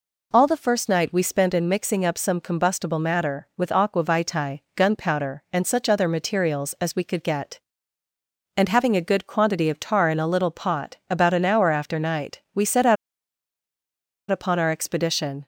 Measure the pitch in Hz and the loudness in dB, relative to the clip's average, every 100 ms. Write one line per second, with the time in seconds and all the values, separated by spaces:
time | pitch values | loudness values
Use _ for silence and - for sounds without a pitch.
0 | _ _ _ 226 285 320 - 240 - 180 | _ _ _ 4 4 2 0 -2 0 0
1 | 165 175 180 - 185 180 170 202 - 202 | 2 0 0 2 2 2 0 -2 -2 0
2 | 180 170 - 175 - 170 175 190 165 160 | 0 -2 -2 -4 -4 -2 0 -2 -4 -2
3 | 160 175 156 139 - - 180 185 208 175 | 0 -2 -2 -6 -12 -6 0 0 2 0
4 | 156 165 170 170 143 143 _ - 190 214 | 0 0 0 -4 -6 -8 _ 0 0 2
5 | 185 151 139 139 _ 180 185 247 240 208 | -2 -2 -4 -8 _ -4 0 -2 0 0
6 | 180 165 - 202 170 143 143 - 175 - | 2 0 -2 -2 0 -2 -6 -6 -4 -4
7 | 175 175 170 147 - - _ _ _ _ | -4 -4 -2 -4 -6 -16 _ _ _ _
8 | _ _ _ _ _ - 196 233 254 196 | _ _ _ _ _ 0 2 2 2 0
9 | 170 196 - - 214 180 156 147 - 208 | 2 -2 0 0 0 2 0 -2 -2 2
10 | 165 156 160 180 180 - 190 156 - - | 2 2 0 0 0 -2 -4 -4 -6 -16
11 | _ 175 175 175 180 220 180 151 147 160 | _ 2 2 4 2 2 2 0 -2 -4
12 | 160 160 143 - _ 202 208 247 247 214 | -2 -4 -6 -12 _ -2 0 2 4 2
13 | _ _ _ _ _ _ _ _ _ _ | _ _ _ _ _ _ _ _ _ _
14 | _ _ - 190 190 175 165 160 - 160 | _ _ -6 -4 -2 0 0 -2 -4 -2
15 | 165 - 147 139 | 0 -2 -4 -6